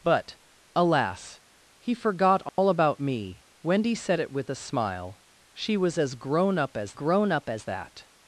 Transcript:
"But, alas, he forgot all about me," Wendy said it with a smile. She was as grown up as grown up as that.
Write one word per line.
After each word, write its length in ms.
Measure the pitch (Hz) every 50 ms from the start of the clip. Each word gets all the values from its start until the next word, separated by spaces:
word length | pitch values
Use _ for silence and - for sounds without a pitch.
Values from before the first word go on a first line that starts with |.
| -
"But, 320 | 170 160 113 - - - - _ _ _ _ _ _ _
alas, 640 | 170 175 170 160 139 117 95 92 - - - - - _ _ _ _ _ _ _
he 160 | _ - 247 240
forgot 480 | - - 220 190 170 190 185 190 185
all 280 | - - _ - 190 196
about 300 | 185 165 160 151 127 -
me," 460 | 139 139 131 113 101 95 90 - _ _ _ _
Wendy 320 | - 160 180 208 220 233 226
said 260 | - - - 180 160
it 120 | 139 -
with 180 | 135 139 131 -
a 60 | 135
smile. 680 | - - - - 127 113 98 92 90 90 92 98 - _ _ _ _ _ _ _
She 240 | - - - 214
was 220 | 202 185 175 - 170
as 160 | 151 131 131
grown 420 | 117 - 131 147 165 185 196 190
up 180 | 170 139 - _
as 200 | 113 104 101
grown 400 | - - 143 156 175 202 214 202
up 160 | 170 143 -
as 180 | - 113 110 -
that. 420 | - 95 92 87 - _ - - _ _ _ _